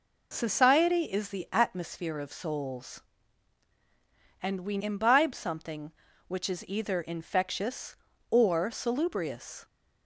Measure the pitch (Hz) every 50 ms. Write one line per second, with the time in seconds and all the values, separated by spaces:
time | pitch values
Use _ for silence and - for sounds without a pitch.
0 | _ _ _ _ _ _ - - 240 214 - - 262 254 277 311 339 349 359 349
1 | 320 - 190 202 208 - - 190 - _ - 196 233 233 - 180 170 - - -
2 | 180 165 156 147 143 143 - - - 165 151 147 143 135 131 123 123 - - -
3 | _ _ _ _ _ _ _ _ _ _ _ _ _ _ _ _ _ _ _ _
4 | _ _ _ _ _ _ _ _ - 190 196 185 180 202 208 196 208 208 208 190
5 | 214 226 254 277 320 294 - - - 196 160 160 - - 156 151 147 160 _ _
6 | _ _ _ _ _ _ 180 180 - - 185 170 - - 196 214 208 - 190 175
7 | - - 170 165 160 - - 185 185 - - - 196 233 - - - - - _
8 | _ _ _ _ _ _ - 240 233 190 170 165 175 233 220 - - 240 240 262
9 | 320 349 - 202 165 147 120 120 - - - - - _ _ _ _ _ _ _
10 | _